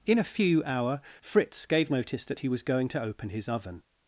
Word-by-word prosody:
In 220 +2 +6
a 225 - +4
few 180 -8 +3
hour 130 +1 -1 0.2
Fritz 210 - +1
gave 160 -1 +3
notice 130 -3 -1
that - - -6
he 135 - -1
was 125 -1 -1
going 130 -1 +1
to - - -3
open 105 -1 -6
his 110 +1 -6
oven. 95 -7 -5
130 Hz, 220 wpm, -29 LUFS, 115-160 Hz, 0.2 s, In